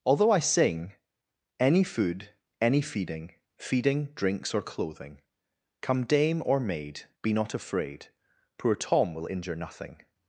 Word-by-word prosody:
Although 175 Hz, -, +6 dB
I 205 Hz, -, +6 dB
sing, 85 Hz, -, +2 dB, 0.7 s
Any 145 Hz, +10 st, +6 dB
food, 100 Hz, -, -2 dB, 0.3 s
any 120 Hz, +6 st, +4 dB
feeding, 85 Hz, -, -6 dB, 0.2 s
Feeding, 140 Hz, +3 st, +1 dB
drinks, 95 Hz, 0 st, -1 dB
or -, -, +2 dB
clothing; 70 Hz, -2 st, -8 dB, 0.6 s
Come 130 Hz, -1 st, 0 dB
dame 150 Hz, +4 st, +3 dB
or 135 Hz, -, +3 dB
maid, 75 Hz, -, -5 dB, 0.2 s
be 110 Hz, -, 0 dB
not 110 Hz, 0 st, 0 dB
afraid, 70 Hz, -, -5 dB, 0.5 s
Poor -, -, +2 dB
Tom 85 Hz, -, +2 dB
will 80 Hz, +1 st, -7 dB
injure 90 Hz, -2 st, -5 dB
nothing. 85 Hz, 0 st, -11 dB
105 Hz, 135 wpm, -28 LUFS, 85-140 Hz, 0.7 s, Although